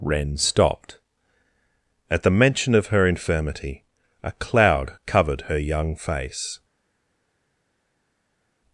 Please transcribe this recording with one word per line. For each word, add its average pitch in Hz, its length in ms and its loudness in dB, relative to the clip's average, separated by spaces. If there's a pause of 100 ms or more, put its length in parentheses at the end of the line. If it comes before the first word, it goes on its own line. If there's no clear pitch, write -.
Wren 73 360 -2
stopped. - 600 0 (1120)
At 82 160 -2
the 95 80 4
mention 127 420 2
of 107 140 4
her 98 200 2
infirmity 78 760 -4 (400)
a - 100 -6
cloud 85 600 2 (120)
covered 76 380 0
her 78 160 -4
young 78 380 -2
face. - 640 -8 (2250)